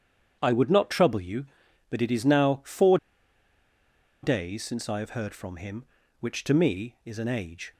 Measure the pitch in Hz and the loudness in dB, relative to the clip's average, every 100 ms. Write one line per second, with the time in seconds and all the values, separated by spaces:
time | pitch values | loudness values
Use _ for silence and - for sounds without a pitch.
0 | _ _ _ _ 127 120 127 202 - - | _ _ _ _ 0 2 4 2 2 2
1 | 175 107 90 113 139 _ _ _ _ 123 | 2 2 -6 -10 -10 _ _ _ _ -4
2 | 120 120 131 143 139 139 - - 190 185 | -2 0 4 4 2 0 -8 4 4 4
3 | _ _ _ _ _ _ _ _ _ _ | _ _ _ _ _ _ _ _ _ _
4 | _ _ - 117 87 107 - 120 - 104 | _ _ -2 -2 -2 -8 -6 -8 -6 -6
5 | 107 123 104 - 98 87 98 104 - _ | -6 -8 -8 -10 -12 -10 -12 -12 -16 _
6 | _ _ 120 - - 147 165 92 117 _ | _ _ -8 -6 2 4 4 0 -8 _
7 | - 107 113 123 85 85 - | -14 -8 -4 -4 -6 -12 -18